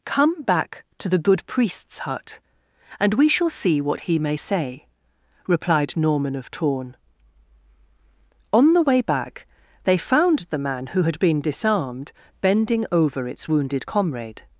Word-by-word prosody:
"Come 300 +3 +1
back 185 -8 -1
to 190 - -4
the 185 - +3
good 190 +3 +2
priest's 235 -8 -2
hut, - - -7 0.6
and 205 0 +3
we 285 +7 +5
shall 335 +2 +3
see 170 - +1
what 145 +1 -3
he 165 -2 0
may 150 -1 -2
say," 150 - -4 0.6
replied 165 -4 +1
Norman 150 -4 0
of 130 -2 -10
Torn. 130 -5 -3 1.5
On 270 +9 +6
the 350 - +5
way 265 -5 +3
back, - - -4 0.4
they 185 -1 +3
found 300 - +2
the 155 - -3
man 135 -2 -4
who 185 +3 0
had 165 -1 -2
been 160 -5 +2
disarmed 150 - -2 0.3
bending 220 +4 +2
over 150 -7 +1
its 125 - -5
wounded 140 -3 -1
comrade. 125 - -3
170 Hz, 150 wpm, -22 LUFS, 145-215 Hz, 1.5 s, On